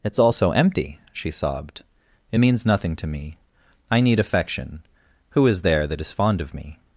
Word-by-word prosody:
"It's 105 -1 -3
all 115 0 +6
so - - +4
empty!" 75 - 0
she - - -7
sobbed. 70 +2 -5 0.5
"It 110 - -1
means 120 -1 +3
nothing 95 -6 0
to - - -8
me. 75 +1 -10 0.5
I 115 - +3
need 120 -3 +3
affection. 80 -6 -3 0.5
Who 140 -3 +4
is 100 -7 +1
there 75 -2 +1
that 75 0 -7
is - - -5
fond 100 -2 0
of 75 - -9
me? 75 +2 -15
90 Hz, 190 wpm, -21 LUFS, 75-115 Hz, 0.5 s, all